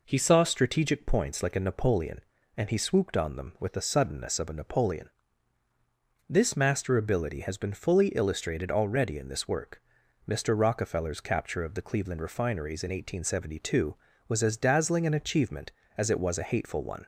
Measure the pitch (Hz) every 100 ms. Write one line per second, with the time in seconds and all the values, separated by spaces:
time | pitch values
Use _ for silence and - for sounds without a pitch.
0 | - 135 - 165 165 - 123 - 151 147
1 | - 113 71 - 92 95 95 - 131 104
2 | 76 - _ _ _ - 104 113 - 190
3 | 190 95 78 65 67 - 92 95 - 147
4 | 113 71 58 - 82 78 - 131 110 82
5 | - _ _ _ _ _ _ _ _ _
6 | _ _ - 156 240 143 135 135 - 123
7 | 107 92 78 - - 95 101 98 - 180
8 | 202 - 98 90 - 80 92 92 104 127
9 | 123 73 65 67 - 90 - - _ _
10 | _ _ - 104 - 107 110 - 98 82
11 | 80 73 - 85 - 92 82 - - 110
12 | 95 82 80 - 120 95 76 80 90 92
13 | - 95 - 95 80 78 - 139 76 -
14 | _ _ _ 110 110 110 127 147 160 170
15 | 165 151 - 165 117 73 - _ _ -
16 | 107 90 90 85 - 117 - 78 58 50